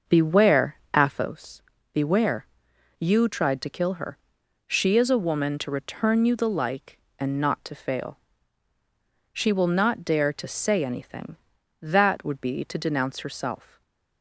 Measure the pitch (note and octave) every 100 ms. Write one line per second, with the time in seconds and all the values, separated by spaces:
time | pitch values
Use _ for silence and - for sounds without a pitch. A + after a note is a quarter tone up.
0 | _ E3+ D#3+ F#3 G#3+ C#3+ C#3 - _ D3
1 | C#3+ - - - - - _ _ _ D3+
2 | D3 G3+ G#3+ A2 - _ _ _ _ _
3 | E3+ G#3+ A#3 - D3+ C3+ D3 - F3+ F3
4 | - - _ _ _ _ _ - F#3+ G#3+
5 | A#3+ B3+ E3+ D3+ C#3+ D3 - C#3 - -
6 | A3 A3+ A#3 A#3+ A3+ F#3 A#2+ C3+ - _
7 | _ _ C#3 C#3 D3 - - D3 - C3
8 | - - _ _ _ _ _ _ _ _
9 | _ _ _ - A3 F#3+ F3 F3+ A3 -
10 | E3+ D#3 D3 - - - - G#3 C3 B2
11 | - - - - _ _ _ _ D#3 F#3
12 | G3+ - D3+ C#3 B2+ C#3+ - E3 D#3+ C#3+
13 | C3 - C#3+ - C3 G#2+ - _ _ _
14 | _ _